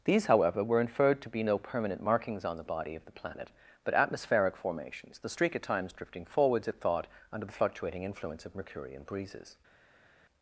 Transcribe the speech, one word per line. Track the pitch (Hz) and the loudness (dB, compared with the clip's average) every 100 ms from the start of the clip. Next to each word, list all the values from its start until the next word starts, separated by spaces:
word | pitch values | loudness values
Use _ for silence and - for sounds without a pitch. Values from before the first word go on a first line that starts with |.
These, | - 208 | 4 2
however, | 208 113 85 92 | 6 6 6 2
were | 110 117 | 2 2
inferred | 117 - 139 139 | 2 4 4 4
to | - | -2
be | 113 | -2
no | 110 101 | 0 0
permanent | - 123 107 90 | 0 -4 -2 -2
markings | 104 117 - 104 | 2 0 0 -6
on | 87 82 | -6 -8
the | |
body | 78 80 78 | -6 -6 -6
of | 80 | -10
the | - | -14
planet, | - 87 - - _ - _ | -14 -12 -12 -14 _ -20 _
but | - | 2
atmospheric | - 139 131 - 113 95 - | 4 2 -2 2 4 4 0
formations, | 95 82 65 - - - | -4 -4 -8 -14 -18 -12
the | 113 | -10
streak | - 170 | 0 0
at | 165 | 0
times | - 101 90 | -2 -2 -2
drifting | - - 92 | -10 -12 -12
forwards | 85 - 139 117 113 | -4 4 6 4 0
(it | - | -2
thought) | 95 85 - - - | 0 0 -4 -16 -12
under | 110 | -10
the | 101 | -10
fluctuating | - 104 - 90 90 | 0 0 0 -6 -6
influence | 95 98 87 78 | -8 -8 -10 -10
of | 92 | -12
Mercurian | 95 92 - 65 67 | -12 -12 -12 -12 -14
breezes. | 76 98 95 - - - _ _ _ _ _ _ _ _ | -10 -8 -8 -14 -18 -20 _ _ _ _ _ _ _ _